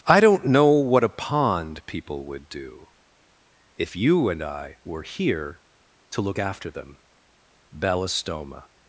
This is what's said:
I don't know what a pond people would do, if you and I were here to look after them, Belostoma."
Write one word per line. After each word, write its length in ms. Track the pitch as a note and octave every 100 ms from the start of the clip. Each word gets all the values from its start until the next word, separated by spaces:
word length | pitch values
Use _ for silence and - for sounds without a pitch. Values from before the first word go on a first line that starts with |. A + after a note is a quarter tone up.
I 140 | - F3+
don't 280 | A3 G3 -
know 240 | C3 D3
what 320 | D3 C3+ B2
a 60 | A2+
pond 760 | - - D3 B2+ F2 D#2+ D#2
people 400 | - E2+ - C#2+
would 240 | C#2 C#2 C#2+
do, 400 | C#2+ C2+ D2 - _ _ _ _ _ _ _ _ -
if 180 | -
you 340 | F2 B2 F3+ A2+
and 120 | E2
I 360 | D2+ D2 C#2+ -
were 200 | - D#2+
here 580 | D2+ - F#3 E2 D2 - _ _ _ _ _
to 120 | -
look 180 | G2 G2
after 320 | G2 F#2+ E2+
them, 300 | D2 C2+ C#2+ _ _ _ _ _ _ _ D#2+
Belostoma." 920 | G2 F2+ F#2 - - D#2 C#2+ C#2 - _